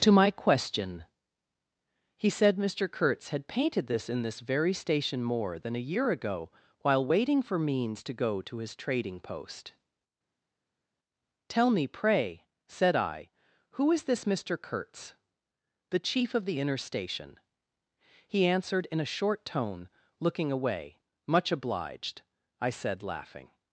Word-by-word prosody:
To 215 - +9
my 195 0 +10
question 95 - +1 1.1
he 210 - +3
said 205 -1 +5
Mister 200 -1 0
Kurtz - - 0
had 145 -2 -4
painted 255 - +1
this 115 -2 -2
in 120 0 -1
this 115 0 -5
very 140 +9 +1
station 145 -8 0
more 115 -8 -2
than 115 +5 -5
a 120 +1 -4
year 240 - +1
ago 95 - -3 0.3
while 135 +1 +4
waiting 270 - +4
for 195 -8 -2
means 125 -8 -1
to 135 - -6
go 110 -5 -1
to 115 - -10
his 115 0 -8
trading 115 -10 -3
post. - - -11 1.8
'Tell 235 +2 +5
me, 155 - +2
pray,' 195 - +1 0.2
said 180 -1 +3
I, - - -1 0.4
'who 285 +4 +3
is 335 -2 +2
this 250 -5 0
Mister 195 -3 0
Kurtz?' - - -8 0.8
"'The 180 - +2
chief 245 +8 0
of 235 -5 +1
the 190 -8 -2
Inner 140 -1 0
Station,' 90 - -6 0.8
he 195 -3 +3
answered 185 0 +1
in 160 -1 -1
a 150 - -3
short 210 +1 0
tone, 100 - -4 0.3
looking 165 -3 0
away. 130 - -3 0.3
'Much 175 +4 +4
obliged,' 130 -8 -4 0.4
I - - +1
said, - - -4
laughing. - - -9
150 Hz, 145 wpm, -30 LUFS, 120-200 Hz, 1.8 s, my